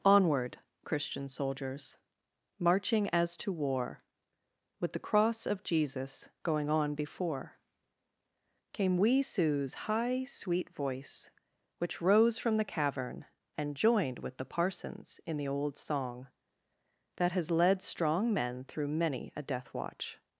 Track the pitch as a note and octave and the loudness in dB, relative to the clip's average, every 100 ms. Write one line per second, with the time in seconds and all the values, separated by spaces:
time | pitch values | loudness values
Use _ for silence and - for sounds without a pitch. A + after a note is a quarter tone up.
0 | G3 G3+ F3+ C#3 B2 - _ _ - D3 | 8 6 6 2 0 -8 _ _ -4 -4
1 | - C#3 C#3 - C3+ C3+ C3+ C#3 - - | -2 -6 -8 -2 -2 -2 -6 -6 -10 -16
2 | _ _ _ _ _ _ F3 F#3+ - A3 | _ _ _ _ _ _ 2 2 2 0
3 | G3+ E3+ E3+ - - E3+ C#3+ C3 B2 C#3+ | 2 2 2 -2 -6 -2 0 0 -2 -6
4 | _ _ _ _ _ _ _ _ F3 E3+ | _ _ _ _ _ _ _ _ -4 -4
5 | - G#3 A3 A3 - G3 - D#3+ D3 C3+ | 2 4 4 0 -2 -2 0 0 0 -2
6 | C3+ - - _ - D3+ D3 D#3 D3 D3 | -8 -10 -16 _ -2 0 2 2 2 -2
7 | D3+ - F3 C3+ D3 - _ _ _ _ | -6 -4 -4 -4 -6 -16 _ _ _ _
8 | _ _ _ _ _ _ _ - F#3 F3+ | _ _ _ _ _ _ _ -2 2 4
9 | G#3+ C4 C4+ - D#3+ C#3+ C3+ - - A3 | 4 4 2 0 2 2 -2 -6 -4 -2
10 | A#3+ B3+ C4 - - F3 - - C#3 C3 | 0 -2 -4 -8 -2 -2 -2 -4 -2 -2
11 | C#3 - - _ _ _ _ _ F3 - | -8 -14 -16 _ _ _ _ _ -6 0
12 | E3+ G#3+ A#3 A3+ A#3 A3 G#3+ - D3 C3+ | 4 6 6 2 0 0 0 0 0 0
13 | B2+ C#3 - _ _ - D3 C#3 A3 A#3 | -6 -8 -14 _ _ -4 -4 2 4 4
14 | C#3 B2 C3 - C3 - F3+ - C3 - | 0 -2 -8 -6 -6 0 0 -2 -8 -10
15 | - - - D3+ C#3 C#3 D3 - - C#3+ | -14 -12 -6 -4 -2 -2 -2 -4 -4 -2
16 | B2+ B2 C3 _ _ _ _ _ _ _ | -2 -8 -14 _ _ _ _ _ _ _
17 | _ - F3+ F3 D#3+ E3 F3 F#3+ - - | _ 0 2 2 2 4 6 4 -2 -2
18 | D#3+ E3 A#3 F#3 B2 B2 C3 - C#3+ D#3 | 0 2 2 0 0 -4 -8 -4 -2 0
19 | E3 B2+ - - - B2+ - B2 - - | 0 0 -6 -8 -4 -4 -4 -6 -6 -8
20 | - - _ | -12 -12 _